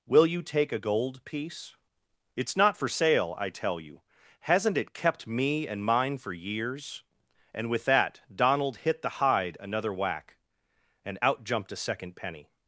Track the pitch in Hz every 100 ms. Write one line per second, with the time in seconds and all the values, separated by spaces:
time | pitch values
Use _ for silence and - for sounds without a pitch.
0 | - 139 165 175 175 156 147 113 104 107
1 | 131 131 - 147 160 - - _ _ _
2 | _ _ _ - 127 190 202 190 127 -
3 | 160 139 85 - 98 - 104 85 78 69
4 | _ _ _ _ - 180 208 156 - -
5 | 170 - - 117 135 151 156 101 107 117
6 | 131 139 - 87 92 107 117 139 - -
7 | _ _ _ _ _ 104 117 117 - 135
8 | 87 - _ 92 127 143 139 117 160 156
9 | 120 - 139 110 92 80 98 107 107 92
10 | 95 80 - _ _ _ _ _ _ _
11 | 101 95 127 - 110 117 95 98 - 101
12 | 90 90 95 80 73 _